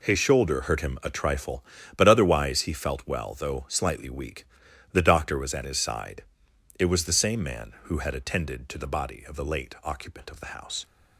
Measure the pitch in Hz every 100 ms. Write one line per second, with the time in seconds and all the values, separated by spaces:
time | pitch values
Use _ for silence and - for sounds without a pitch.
0 | - 98 - 135 90 67 67 78 71 64
1 | 71 - 76 73 - 64 - - - -
2 | 95 113 92 78 71 65 - 82 71 67
3 | - 64 50 53 71 65 64 - 90 78
4 | 64 64 60 - - - - - _ 92
5 | 85 82 78 73 67 71 69 - - 57
6 | 50 50 - _ _ _ _ - 90 90
7 | 90 95 107 117 73 58 53 - - 78
8 | 69 65 - 92 71 62 64 - 67 76
9 | 67 - - 73 71 78 62 - 78 69
10 | - - - - - - - - - _
11 | _